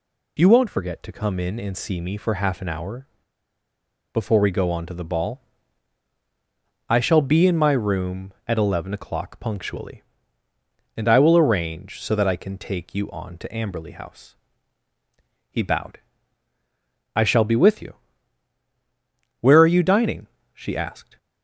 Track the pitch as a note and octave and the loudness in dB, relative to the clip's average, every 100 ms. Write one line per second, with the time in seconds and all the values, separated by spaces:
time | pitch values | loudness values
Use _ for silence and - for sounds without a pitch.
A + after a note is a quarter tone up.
0 | _ _ _ - F3+ A#3 B3+ - F2+ E2 | _ _ _ 2 6 6 4 -4 -6 -8
1 | - - G#2+ F#2 F2+ A2 G#2 F#2+ - F2 | -12 -4 -4 -2 -2 -4 -6 -8 -6 -4
2 | F2 G2+ - G2 G2 F#2+ F2+ D#2+ F2 B2 | -4 -4 -4 -2 -2 -2 -6 -6 -8 -12
3 | - _ _ _ _ _ _ _ _ _ | -16 _ _ _ _ _ _ _ _ _
4 | _ A#2 - A2 G2+ F#2 F2+ E2+ E2+ F2 | _ -6 2 2 4 2 -2 -2 -6 -8
5 | E2 E2+ F#2 C3+ _ _ _ _ _ _ | -4 -4 -4 -6 _ _ _ _ _ _
6 | _ _ _ _ _ _ _ _ _ A#2+ | _ _ _ _ _ _ _ _ _ 0
7 | - D#3+ C3+ D#3+ F#3 E3+ D3+ C#3 G#2 G2 | 4 2 4 2 4 2 2 2 0 0
8 | F#2 F#2 F#2+ _ - A2+ G#2 F2+ F2 G2+ | -2 -6 -12 _ -4 0 0 0 -4 -10
9 | - E2 E2+ - A#2 G2+ - - - G2+ | -6 -6 -6 -8 -8 -6 -8 -10 -12 -16
10 | _ _ _ _ _ _ _ _ _ - | _ _ _ _ _ _ _ _ _ -4
11 | A2 A#2+ D3+ E3+ C#3+ F#2+ E2 E2 F#2 - | 4 6 6 4 4 2 -2 -8 -14 -14
12 | - G#2 G2 F2+ - G2 - F#2 - G2 | -4 0 0 -2 -6 -10 -6 -6 -4 -6
13 | G2+ E2+ E2+ F2 - A2+ G#2+ F2 E2 D#2+ | -6 -8 -12 -12 -10 -6 -6 -6 -10 -14
14 | - - - _ _ _ _ _ _ _ | -16 -16 -20 _ _ _ _ _ _ _
15 | _ _ _ _ _ A#2 F#2+ E2 - - | _ _ _ _ _ -6 -2 -2 -4 -18
16 | _ _ _ _ _ _ _ _ _ _ | _ _ _ _ _ _ _ _ _ _
17 | _ - A2+ A#2+ G#2+ A#2 F#3 - - - | _ -2 0 2 2 4 4 2 -16 -18
18 | _ _ _ _ _ _ _ _ _ _ | _ _ _ _ _ _ _ _ _ _
19 | _ _ _ _ B2 D#3 E3 F3+ F3 G#3 | _ _ _ _ 6 6 6 4 2 2
20 | G#3+ E2+ - _ _ _ - - E2+ - | 0 -6 -12 _ _ _ -6 -6 -6 -10
21 | _ _ _ _ | _ _ _ _